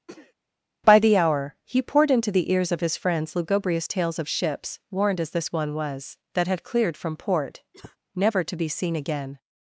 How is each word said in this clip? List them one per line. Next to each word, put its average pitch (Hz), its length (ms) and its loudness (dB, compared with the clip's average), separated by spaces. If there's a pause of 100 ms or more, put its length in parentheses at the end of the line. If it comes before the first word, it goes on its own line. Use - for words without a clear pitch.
(840)
By 214 140 10
the 208 180 4
hour 151 460 0
he - 180 -2
poured 294 300 2
into 233 200 2
the 180 200 0
ears 185 200 0
of 170 100 -2
his 170 140 -2
friends 165 400 -2
lugubrious 175 520 -2
tales 170 320 -2
of 156 100 -6
ships, - 500 -6 (120)
warned 190 280 0
as 165 120 -4
this 170 200 -4
one 151 220 -2
was, 147 460 -6 (160)
that 175 120 0
had 180 160 -2
cleared 214 320 0
from 156 220 -6
port, 160 460 -2 (520)
never 196 280 2
to - 120 -6
be 160 120 -2
seen 165 280 -4
again. 143 420 -6 (240)